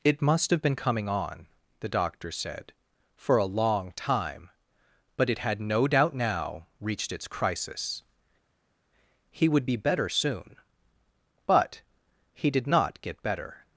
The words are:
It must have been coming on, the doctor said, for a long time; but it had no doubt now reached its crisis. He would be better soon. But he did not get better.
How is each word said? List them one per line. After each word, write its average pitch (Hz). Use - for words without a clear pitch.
It 147
must 147
have 165
been 143
coming 110
on, 82
the 110
doctor 85
said, -
for -
a 104
long 101
time; 85
but 127
it 113
had 107
no 107
doubt 139
now 85
reached 104
its -
crisis. -
He 160
would 147
be 123
better 135
soon. -
But -
he 147
did 131
not 143
get -
better. 92